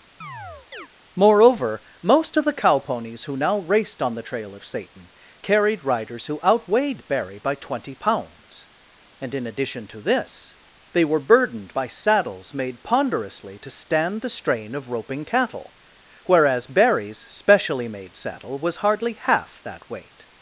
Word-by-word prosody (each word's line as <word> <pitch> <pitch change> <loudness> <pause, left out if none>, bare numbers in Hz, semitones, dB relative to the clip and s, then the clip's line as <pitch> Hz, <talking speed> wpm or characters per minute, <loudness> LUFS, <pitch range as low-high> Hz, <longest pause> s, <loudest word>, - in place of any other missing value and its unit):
Moreover, 210 - +6 0.2
most 275 - +3
of 305 - +3
the 300 - +1
cowponies 120 - 0
who 140 -2 -7
now 155 +9 0
raced 200 -2 0
on 125 -3 -1
the 115 - -8
trail 105 -4 -8
of 100 - -15
Satan 90 -1 -3 0.3
carried 210 -3 +1
riders 120 -2 -1
who 150 0 -6
outweighed 235 +5 +1
Barry 100 -8 -4
by 140 +7 -3
twenty 140 0 -8
pounds - - -4 0.5
and 130 0 -8
in 130 -3 -5
addition 115 -2 -3
to 110 +2 -14
this - - 0 0.4
they 175 -1 +3
were 155 0 0
burdened 140 - +2
by 135 -1 -3
saddles 175 - +1
made 130 -3 -7
ponderously 230 - -1
to 135 - -13
stand 170 - +1
the 255 - -5
strain 115 - -1
of 140 -4 -8
roping 135 +5 -7
cattle, 250 0 -2 0.5
whereas 145 -9 +4
Barry's 135 - +2
specially 135 - +4
made 95 -4 -11
saddle 135 +2 -3
was 170 +3 -1
hardly 215 +3 0
half - - -1
that - - -13
weight. - - -14
140 Hz, 145 wpm, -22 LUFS, -, 0.5 s, Moreover